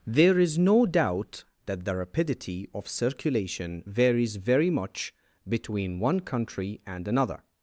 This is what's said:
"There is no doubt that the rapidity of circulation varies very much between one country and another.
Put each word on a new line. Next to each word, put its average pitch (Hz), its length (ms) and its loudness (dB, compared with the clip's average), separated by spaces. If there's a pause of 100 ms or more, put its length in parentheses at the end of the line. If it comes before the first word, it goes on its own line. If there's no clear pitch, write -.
"There 165 340 4
is 160 180 2
no 202 280 6
doubt 127 580 -2 (240)
that 92 180 -6
the 95 100 0
rapidity 95 760 -4
of 104 140 -8
circulation 101 960 -2
varies 120 520 2
very 127 340 2
much - 420 -4 (340)
between 98 520 -2
one 147 220 0
country 113 680 -4
and 90 200 -8
another. 107 360 -2 (200)